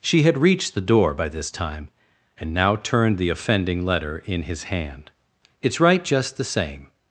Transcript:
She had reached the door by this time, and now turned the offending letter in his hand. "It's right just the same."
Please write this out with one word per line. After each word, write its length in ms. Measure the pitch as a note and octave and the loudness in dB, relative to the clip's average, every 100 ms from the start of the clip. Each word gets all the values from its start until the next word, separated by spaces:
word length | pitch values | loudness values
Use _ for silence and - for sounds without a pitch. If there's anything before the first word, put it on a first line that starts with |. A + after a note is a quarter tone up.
She 220 | - E3 | 2 4
had 140 | D#3 C#3+ | 4 4
reached 360 | E3+ F#3 - | 4 2 -2
the 80 | - | -4
door 320 | F#2+ A2+ E2+ | 4 4 4
by 160 | D2 D#2+ | 0 -6
this 220 | D#2 - | -6 -10
time, 380 | - E2 D2+ D2 _ _ _ _ - | -6 -6 -6 -14 _ _ _ _ -10
and 160 | D#2+ | -4
now 220 | E2 F#2+ | 2 2
turned 420 | G#2+ - A#2+ A2+ F#2 | 0 0 2 2 2
the 120 | F2 | -2
offending 560 | E2 - G#2 F2+ F2 | -2 0 0 0 -2
letter 380 | F2+ F2 D2+ D#2 | 0 -2 -4 -10
in 180 | - F2+ | -6 -6
his 200 | D#2 E2 | -4 -8
hand. 480 | - F2+ D2+ C2+ - _ _ _ _ _ | -6 -6 -6 -12 -20 _ _ _ _ _
"It's 180 | B2+ - | -4 4
right 240 | E3+ F#3 | 4 4
just 340 | F3+ C3+ C3 - | 0 -2 -2 -6
the 60 | |
same." 480 | B2+ A2 D#2 C#2 C#2 _ _ | -4 -4 -4 -10 -18 _ _